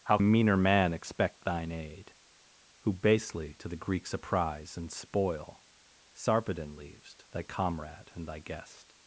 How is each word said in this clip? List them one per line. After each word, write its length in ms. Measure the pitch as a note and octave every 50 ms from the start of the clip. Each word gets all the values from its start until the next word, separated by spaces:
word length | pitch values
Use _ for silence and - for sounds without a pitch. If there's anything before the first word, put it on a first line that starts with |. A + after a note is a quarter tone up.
| _
How 140 | - G#2+
a 60 | G2+
meaner 360 | G2+ G#2 A2 A2+ A2 G#2+ G2
man 360 | F#2+ F#2 F#2+ G2+ G2+ F#2 E2+ E2
expect 500 | D#2+ - - - - G2 F2 - _ -
thine 280 | F2+ F2 E2+ E2 E2
aid, 420 | E2 E2 D#2 D2+ D#2 F#2+ G2 - - _ _ _ _ _ _ _ _ _ _ _ _ _
Who 120 | - A2 F#2+
basely 600 | F2+ - G#2+ A2 A2 - - - E2+ D#2 D2 D2
to 140 | - - E2+
the 80 | F2
Greeks 360 | D#2 - - F#2+ F2 - - -
a 40 |
prize 600 | F2+ - - - F#2 E2+ D#2+ D2+ D2+ D#2 - -
and 140 | F2 E2+ E2
spoil 720 | - - - _ - G#2 G2 F#2 E2 D2+ - - - - _ _ _ _ _ _ _ _ _ _ _
Sarpedon 640 | - - - A2 A#2 A2 - F2+ E2 D#2 D2 D2
leav'st, 500 | D2 D2 C#2+ C#2 A1 _ - - - - _
thy 120 | - F2 E2+
comrade 680 | - - - F#2+ F2+ E2+ D#2 D2+ D2+ D#2+ E2+ G2+ - -
and 120 | F2 E2
thy 120 | D#2+ D#2 D2+
guest? 560 | D2+ - E2 D#2 - - - - - _ _ _ _